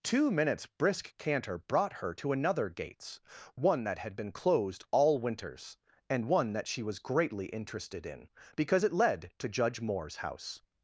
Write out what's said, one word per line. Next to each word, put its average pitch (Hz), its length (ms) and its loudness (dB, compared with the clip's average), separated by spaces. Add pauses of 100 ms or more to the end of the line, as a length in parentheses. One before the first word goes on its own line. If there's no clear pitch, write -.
Two 277 280 4
minutes' 156 340 2
brisk - 540 0
canter 117 400 0
brought 175 340 2
her 87 220 -4
to 139 180 -2
another 139 380 2
gates, - 500 -10 (360)
one 143 280 2
that 101 160 -2
had 101 160 -8
been 104 160 -6
closed 113 600 0
all 143 280 6
winters, 104 580 -6 (320)
and 120 200 0
one 139 240 2
that 107 160 -2
she - 120 -6
was 104 180 -4
greatly 131 480 0
interested 107 580 -8
in, 65 240 -12 (280)
because 175 280 4
it 208 100 2
led 131 460 0
to - 80 -4
Judge 120 340 0
Moore's 95 360 -4
house. - 440 -10 (220)